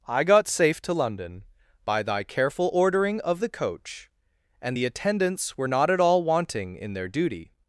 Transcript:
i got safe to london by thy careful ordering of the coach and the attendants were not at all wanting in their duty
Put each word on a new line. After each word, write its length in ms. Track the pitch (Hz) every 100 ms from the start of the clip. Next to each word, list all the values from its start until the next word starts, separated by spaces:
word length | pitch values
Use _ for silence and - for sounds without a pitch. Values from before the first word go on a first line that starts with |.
| -
i 160 | 123
got 240 | 165 208 202
safe 340 | - 156 156
to 120 | -
london 500 | 170 123 101 87 90 - _ _ _
by 180 | - 107
thy 200 | 104 101
careful 460 | 101 - 131 - 180
ordering 480 | 180 190 190 196 214
of 200 | - 175
the 100 | 233
coach 600 | - 117 85 - - - _ _ _ _ _
and 160 | 123
the 100 | 127
attendants 720 | 123 - 202 208 185 185 - -
were 100 |
not 240 | 131 131 156
at 120 | 185
all 220 | 175 180
wanting 520 | 165 160 175 110 92
in 180 | 90 104
their 160 | 95 92
duty 440 | 135 170 90 82 _